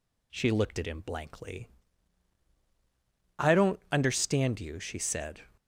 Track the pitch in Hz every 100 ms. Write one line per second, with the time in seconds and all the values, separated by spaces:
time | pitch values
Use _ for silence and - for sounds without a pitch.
0 | _ _ _ - 123 110 104 - 80 82
1 | - 82 78 - - 92 - _ _ _
2 | _ _ _ _ _ _ _ _ _ _
3 | _ _ _ - 147 175 196 180 _ 143
4 | 131 - - 143 131 107 78 80 - -
5 | - 85 76 - - _